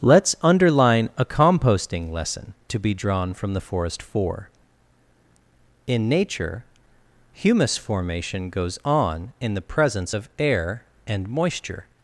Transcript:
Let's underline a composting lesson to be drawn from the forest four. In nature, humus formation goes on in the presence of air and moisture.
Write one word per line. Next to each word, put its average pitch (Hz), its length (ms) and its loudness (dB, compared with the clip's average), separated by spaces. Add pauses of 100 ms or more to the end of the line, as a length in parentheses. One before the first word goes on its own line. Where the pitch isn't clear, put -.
Let's 160 380 6
underline 143 720 4
a 127 100 0
composting 117 840 2
lesson - 440 -8 (140)
to 117 100 -4
be 104 160 -2
drawn 95 400 -2
from 98 200 -6
the 95 60 -2
forest 87 420 -4
four. 95 480 -4 (1400)
In 117 200 0
nature, 120 560 -2 (720)
humus 190 420 2
formation 90 760 -4
goes 90 360 -4
on 110 440 -2 (120)
in 107 140 -4
the 95 80 -4
presence 117 500 -2
of 107 160 -6 (100)
air 113 460 -2 (240)
and 98 220 -4
moisture. 127 580 -6 (160)